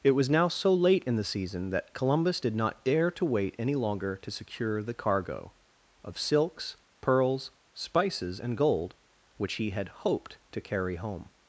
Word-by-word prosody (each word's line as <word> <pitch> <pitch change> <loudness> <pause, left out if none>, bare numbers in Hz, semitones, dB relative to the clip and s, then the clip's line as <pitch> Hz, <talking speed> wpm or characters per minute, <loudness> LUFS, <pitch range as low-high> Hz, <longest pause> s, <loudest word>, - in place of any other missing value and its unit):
It 140 - +8
was 135 0 +3
now 160 +4 +6
so 190 +3 +3
late 180 0 +5
in 120 -2 0
the 105 - -1
season 95 -1 -4
that 95 - -3
Columbus 160 +7 +2
did 120 -3 -1
not 110 0 -1
dare 160 +6 +4
to 180 - -2
wait 100 - 0
any 130 +5 0
longer 100 -6 -2
to 95 - -12
secure 105 0 -4
the 120 - -5
cargo 100 -5 -2 0.5
of - - -11
silks, 170 - +1 0.2
pearls, 130 0 +2 0.2
spices, 165 - -1
and 120 +2 -4
gold 150 +1 +2 0.4
which - - -3
he 110 -2 -2
had 95 -1 -4
hoped - - -3
to - - -5
carry 90 -3 -3
home. 95 -1 -8
120 Hz, 180 wpm, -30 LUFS, 100-150 Hz, 0.5 s, It